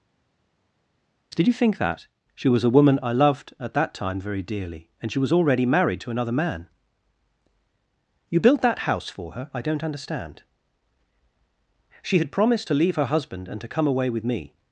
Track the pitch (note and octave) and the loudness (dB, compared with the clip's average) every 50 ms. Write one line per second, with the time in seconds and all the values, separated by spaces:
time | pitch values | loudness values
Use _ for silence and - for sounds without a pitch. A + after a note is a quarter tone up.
0 | _ _ _ _ _ _ _ _ _ _ _ _ _ _ _ _ _ _ _ _ | _ _ _ _ _ _ _ _ _ _ _ _ _ _ _ _ _ _ _ _
1 | _ _ _ _ _ _ - - E3+ A#3+ A#3+ - B3 A3+ G3 - G2 E2+ E2 - | _ _ _ _ _ _ -2 2 2 2 2 4 2 0 2 0 -2 -2 -2 -6
2 | - _ _ _ _ _ _ - - C3+ B2 A#2 G#2+ A#2+ A#2 C#3+ D3 C#3+ C3+ C3+ | -12 _ _ _ _ _ _ -2 2 2 4 4 4 6 6 8 8 8 4 4
3 | B2+ A#2+ A#2 B2 C#3+ D3 C#3+ C#3 - - - _ C3 A2+ - C#3+ D#3+ - - - | 0 -2 2 4 4 4 2 0 -8 -20 -14 _ -12 -4 -2 -2 -2 -2 -4 -6
4 | G#2 F#2+ F#2+ F#2+ F#2 G#2 G2+ G2 F#2 F#2 G#2+ G2+ F#2 E2+ E2+ D#2+ - _ _ _ | -4 -4 -4 -4 -4 -4 -6 -6 -6 -6 -6 -6 -6 -8 -10 -14 -16 _ _ _
5 | - A2+ - C#3 C3+ A#2+ D#3+ F3 F3 D3 B2+ A#2+ B2+ B2 C3+ F3 F#3 B2 F#2 F2 | -10 -4 -2 -2 0 2 2 2 4 2 2 2 2 2 2 2 2 0 -2 -4
6 | - B2 A2+ A#2+ B2 A#2 A#2 C#3 E3+ E3+ G2+ D#2 E2+ _ _ _ _ _ _ _ | -6 -6 -4 -4 -2 -2 -2 -2 -2 -4 -6 -8 -10 _ _ _ _ _ _ _
7 | _ _ _ _ _ _ _ _ _ _ _ _ _ _ _ _ _ _ _ _ | _ _ _ _ _ _ _ _ _ _ _ _ _ _ _ _ _ _ _ _
8 | _ _ _ _ _ _ E3+ E3 D3+ A#3 D4 - - A#3+ - - - - A#2 F2+ | _ _ _ _ _ _ 0 4 6 6 4 4 2 0 0 0 -2 -2 -2 -2
9 | - - - - F2 E2 D#2+ A#2+ C3 C#3+ - B2 A2 D3+ D#3 D3 D#3+ D#3 C#3+ C#3 | -4 -10 -12 -10 -10 -10 -8 -10 -12 -8 -8 -6 -4 -2 -4 -2 -4 -6 -6 -8
10 | - - E3 B2+ E2+ D2+ D2 - _ _ _ _ _ _ _ _ _ _ _ _ | -8 -8 -8 -8 -8 -10 -12 -18 _ _ _ _ _ _ _ _ _ _ _ _
11 | _ _ _ _ _ _ _ _ _ _ _ _ _ _ _ _ _ _ _ - | _ _ _ _ _ _ _ _ _ _ _ _ _ _ _ _ _ _ _ -18
12 | - - G3+ E3 D#3+ C#3+ - G3 G#3 A#3+ A#3+ A3 - - D#3 C#3+ E3 F#3 E3+ D#3+ | -6 0 0 0 0 0 0 0 2 2 2 0 0 -2 0 2 2 0 0 -2
13 | C#3 A#2 C#3+ D#3+ C3+ _ F#2 F2+ F#2 - B2+ G#2+ - A2 - D#3+ D#3 C#3+ C3 C3 | -2 0 0 -2 -2 _ -10 -10 -10 -10 -10 -10 -10 -6 -2 0 0 0 0 0
14 | B2+ B2+ A#2 A2+ G#2+ A#2+ B2 F#2+ D2+ - _ _ _ _ | 0 -2 -2 -2 -2 -2 -4 -4 -6 -10 _ _ _ _